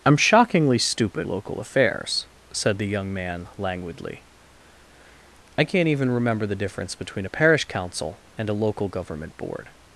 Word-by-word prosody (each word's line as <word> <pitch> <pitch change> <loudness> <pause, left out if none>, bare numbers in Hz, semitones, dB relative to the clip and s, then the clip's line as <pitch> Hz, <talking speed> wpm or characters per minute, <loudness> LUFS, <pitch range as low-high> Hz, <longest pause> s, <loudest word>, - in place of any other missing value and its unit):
"I'm 140 +2 +8
shockingly 180 - +6
stupid - - 0
local - - -6
affairs," - - +1 0.2
said 105 - 0
the 105 - -3
young 100 -1 -4
man 90 -2 -6
languidly. 90 -4 -8 1.3
"I 150 - +5
can't 170 +1 +2
even 135 -4 +1
remember 120 -3 0
the 100 -1 -3
difference 100 -1 -6
between 100 - -8
a 95 - -8
Parish 155 -2 +5
Council 90 -1 -6 0.2
and 110 -1 -4
a - - 0
Local 105 -1 -1
Government 80 -4 -9
Board. - - -10
105 Hz, 150 wpm, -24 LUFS, 95-140 Hz, 1.3 s, I'm